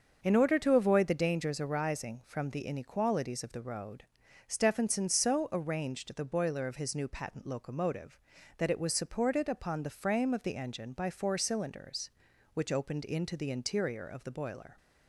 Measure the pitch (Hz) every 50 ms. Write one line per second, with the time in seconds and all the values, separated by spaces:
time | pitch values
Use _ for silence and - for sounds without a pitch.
0 | _ _ _ _ - 185 202 226 262 277 311 302 - 277 269 247 196 202 196 196
1 | 196 165 170 147 170 170 170 165 156 151 147 143 151 139 151 147 156 156 151 147
2 | - 117 113 127 - - - 151 143 143 131 143 - - 143 139 123 - - 202
3 | 214 233 220 160 127 127 123 - - 117 - 120 117 123 117 107 98 107 107 127
4 | - _ _ _ _ - - - - - - - 226 220 214 - 226 214 - 202
5 | 190 175 - - - 240 262 302 311 - - 180 156 156 160 160 151 131 131 -
6 | - - 170 - 147 131 - 175 175 165 147 139 131 127 123 - 151 135 - 147
7 | 139 131 - - 139 - - - - 139 131 120 - - 123 147 180 175 139 95
8 | 82 - - _ _ _ - - - - - - 170 165 170 - 165 165 - -
9 | 170 - - 220 233 254 254 294 302 - 240 - - 180 160 156 143 143 - -
10 | - 196 208 233 254 262 247 214 - 185 - 120 131 123 120 - 113 120 127 -
11 | 180 185 - - - 196 190 185 - - 226 220 180 135 - - - - - -
12 | - - _ _ _ _ _ _ _ _ _ 160 156 - 139 139 139 - 151 151
13 | - - 151 160 175 - 175 147 151 139 127 123 123 - - 208 190 139 117 107
14 | 92 - - 127 - 131 127 156 147 120 95 - - - - _ _ _ _ _
15 | _